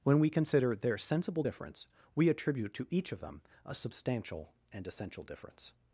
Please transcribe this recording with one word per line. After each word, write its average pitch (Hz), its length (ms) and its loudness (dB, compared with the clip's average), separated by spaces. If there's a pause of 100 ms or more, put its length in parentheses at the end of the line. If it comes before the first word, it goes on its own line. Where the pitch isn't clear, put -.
When 139 160 8
we 156 120 6
consider 143 440 4
their 113 220 0
sensible 160 460 0
difference, 143 480 -6 (280)
we 165 140 6
attribute 139 460 0
to 127 160 -6
each 180 220 -2
of 95 100 -8
them 73 220 -12 (220)
a - 80 -8
substantial 110 800 -4 (200)
and 95 140 -10
essential 92 360 -8
difference. - 500 -16 (200)